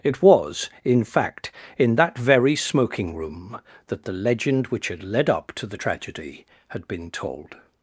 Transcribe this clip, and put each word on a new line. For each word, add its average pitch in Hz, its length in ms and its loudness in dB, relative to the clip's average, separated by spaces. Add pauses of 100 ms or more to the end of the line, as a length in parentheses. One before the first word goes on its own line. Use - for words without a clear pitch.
It 147 200 0
was, 95 480 4 (120)
in 123 200 4
fact, - 480 -2 (260)
in 117 180 4
that 170 220 2
very 127 380 6
smoking 110 600 -2
room 90 460 -10 (260)
that - 180 -8
the 95 80 -6
legend 120 540 0
which - 200 -6
had 90 160 -10
led 113 260 0
up 90 280 -2
to 113 100 -10
the 98 100 -12
tragedy 82 720 -8 (240)
had 101 180 -12
been 87 240 -10
told. - 460 -10 (260)